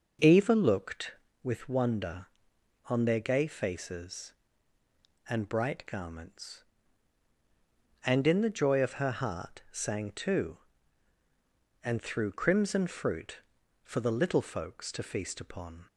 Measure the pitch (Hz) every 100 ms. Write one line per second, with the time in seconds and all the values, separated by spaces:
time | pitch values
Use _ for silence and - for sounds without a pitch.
0 | _ _ 156 180 202 226 151 95 - -
1 | - - _ _ 127 117 - 127 123 110
2 | 92 90 90 _ _ _ _ _ - 120
3 | 117 113 107 131 151 - 101 90 - 87
4 | 92 - - _ _ _ _ _ _ _
5 | _ _ - 117 101 113 123 - - 104
6 | 85 80 82 - - - _ _ _ _
7 | _ _ _ _ _ _ _ _ _ _
8 | - 131 139 180 226 - 143 139 131 -
9 | 139 117 123 85 - - - - - 107
10 | 104 - - 185 85 78 _ _ _ _
11 | _ _ _ _ _ _ _ _ 123 117
12 | - - 104 - - 196 202 196 180 -
13 | - 82 - - _ _ _ _ _ 135
14 | 117 113 180 143 - - 82 - - -
15 | - 110 90 - - - 85 82 85